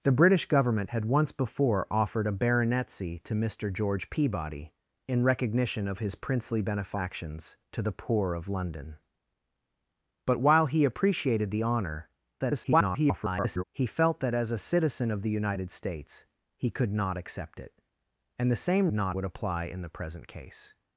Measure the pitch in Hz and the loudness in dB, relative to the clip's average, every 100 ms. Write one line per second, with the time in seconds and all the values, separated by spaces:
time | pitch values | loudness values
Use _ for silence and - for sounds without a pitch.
0 | 143 127 180 185 - 143 123 110 101 117 | 4 6 6 6 4 4 4 0 0 -2
1 | 107 139 151 - 123 - 139 98 - 107 | 2 2 2 0 -4 2 2 2 2 0
2 | 107 113 107 98 120 120 117 123 123 - | 2 0 0 0 2 4 4 0 -2 -6
3 | 90 85 - 107 110 - 104 95 104 98 | -6 -6 -2 0 0 -2 -4 0 0 0
4 | - - 143 98 78 73 76 _ _ _ | -2 0 0 0 -4 -8 -12 _ _ _
5 | - 123 127 127 120 117 120 - 98 95 | -2 2 2 2 0 0 0 -2 -4 -2
6 | 104 - - 127 - 113 101 104 95 101 | -4 -4 -2 -2 0 -2 0 -4 -4 -4
7 | 90 - 80 78 - - _ - 104 - | -4 -6 -8 -8 -12 -16 _ -4 -4 -4
8 | - 110 95 85 90 98 90 78 73 78 | 0 0 2 -2 -2 -4 -4 -6 -10 -14
9 | _ _ _ _ _ _ _ _ _ _ | _ _ _ _ _ _ _ _ _ _
10 | _ _ - 123 135 160 156 156 139 - | _ _ -2 2 4 4 4 2 2 2
11 | 202 180 135 110 104 107 113 120 90 78 | 0 2 0 0 0 0 0 0 -2 -6
12 | - _ _ _ 131 135 - 156 98 92 | -10 _ _ _ -2 -2 2 4 4 2
13 | 147 - 98 92 92 92 90 - 127 - | 0 0 -2 0 -2 -2 -6 -4 -2 2
14 | 165 160 127 120 113 113 - 175 160 - | 0 0 -2 -2 -2 -4 0 0 0 0
15 | 117 107 107 107 104 98 92 - - 80 | -2 0 -2 -2 -2 -2 -6 -6 -6 -6
16 | - - - _ _ _ 120 - 117 107 | -10 -16 -18 _ _ _ -4 0 -2 0
17 | 98 90 - - 78 - 65 _ _ _ | -2 -2 -6 -8 -8 -12 -16 _ _ _
18 | _ _ _ - 123 117 - 190 185 107 | _ _ _ -2 0 2 2 2 2 2
19 | 98 92 92 - 104 85 85 92 85 - | 0 -2 -4 -4 -4 -2 -4 -8 -10 -8
20 | 82 82 - 80 67 - - _ _ | -8 -8 -12 -16 -14 -16 -18 _ _